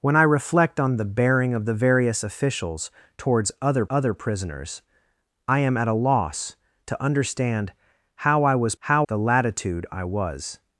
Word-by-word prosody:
When 140 +2 +2
I 155 - +9
reflect 160 +2 +3
on 130 -4 +1
the 110 - -3
bearing 125 +4 +2
of 110 -3 -3
the 115 0 -1
various 125 -1 +2
officials 100 - -4 0.3
towards 115 -6 +1
other 135 -4 +1
other 135 -5 0
prisoners, 95 - -7 0.6
I 130 +2 +3
am 130 -2 +2
at 115 -1 0
a 110 - +1
loss 115 - 0 0.3
to - - -7
understand 125 -7 -1 0.4
how 145 0 +3
I 135 -1 +4
was 115 -3 0
how 150 0 +2
the 110 -1 -3
latitude 110 -7 0
I 95 -1 -7
was. 90 -7 -6
120 Hz, 160 wpm, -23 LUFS, 105-135 Hz, 0.6 s, I